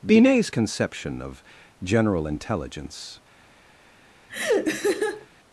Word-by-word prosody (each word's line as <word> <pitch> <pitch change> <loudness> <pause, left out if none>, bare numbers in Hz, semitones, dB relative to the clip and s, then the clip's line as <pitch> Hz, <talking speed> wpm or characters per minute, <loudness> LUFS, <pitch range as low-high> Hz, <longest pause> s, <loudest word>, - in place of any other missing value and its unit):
Binet's 230 0 +6
conception 105 - -3
of 65 0 -14 0.4
general 100 -4 +1
intelligence. 75 -1 -8
105 Hz, 55 wpm, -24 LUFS, -, 0.4 s, Binet's